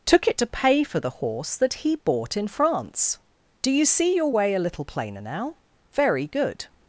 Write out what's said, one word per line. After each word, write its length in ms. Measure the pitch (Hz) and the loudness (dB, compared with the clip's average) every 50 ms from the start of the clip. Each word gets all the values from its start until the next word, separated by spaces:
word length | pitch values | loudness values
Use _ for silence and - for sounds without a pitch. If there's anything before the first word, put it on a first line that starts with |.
| _ | _
Took 220 | - - 349 - | 6 4 6 6
it 120 | 466 - | 2 0
to 80 | - 240 | 0 -4
pay 380 | - - - - 262 269 294 294 | -4 -4 0 2 4 4 4 2
for 160 | - - 160 | 0 -2 -4
the 100 | - 254 | -4 -4
horse 460 | - - - 117 - - - - - | -6 -4 -4 -4 -4 -4 -6 -8 -2
that 180 | - 262 254 - | 0 0 0 0
he 220 | - - 302 320 | -2 -2 -2 -2
bought 420 | 302 _ 160 131 117 113 123 - | 0 _ 0 0 0 -2 -4 -4
in 100 | 202 208 | -4 -4
France! 720 | 208 - - 285 320 311 151 110 82 - - - - - - _ _ _ _ _ _ _ _ | -4 0 2 2 2 2 0 -4 -6 -6 -4 -4 -4 -4 -8 _ _ _ _ _ _ _ _
Do 100 | - 262 | -2 0
you 140 | 269 285 302 | 2 2 2
see 300 | 285 - - 330 359 359 | 2 2 2 2 2 2
your 160 | 349 320 294 | 2 2 2
way 240 | 247 214 202 202 196 | 2 2 2 2 0
a 60 | 185 | 0
little 260 | 175 175 - - 143 | -2 -2 -4 -6 -10
plainer 360 | - - 151 117 104 101 98 | -6 -6 -6 -6 -6 -8 -10
now? 360 | 101 110 135 175 233 302 339 _ _ _ _ _ _ _ _ | -10 -8 -8 -6 -6 -8 -10 _ _ _ _ _ _ _ _
Very 340 | - 285 254 156 131 143 | 2 2 2 2 0 -2
good. 380 | 147 - 277 285 110 - - - - _ _ _ | -4 -2 -2 -2 -2 -4 -6 -14 -16 _ _ _